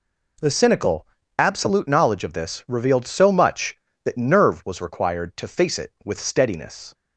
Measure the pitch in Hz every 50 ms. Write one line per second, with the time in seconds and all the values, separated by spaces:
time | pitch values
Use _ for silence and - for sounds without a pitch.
0 | _ _ _ _ _ _ _ _ - 147 - - 240 240 208 - - 98 82 78
1 | _ _ _ _ _ _ _ - 147 190 202 - - 107 139 208 - 139 143 156
2 | 165 123 104 87 - 85 76 82 80 - - - - - 123 120 113 131 135 127
3 | 120 - - - 185 202 196 180 165 - - - - - - _ _ _ _ _
4 | _ - - 123 120 131 170 208 185 120 87 87 _ 95 90 - 87 85 - -
5 | 98 87 87 87 87 87 _ - - 104 - - 180 160 - - 78 - _ _
6 | _ 98 101 - - - - 147 131 117 92 78 62 57 - - - - _ _
7 | _ _ _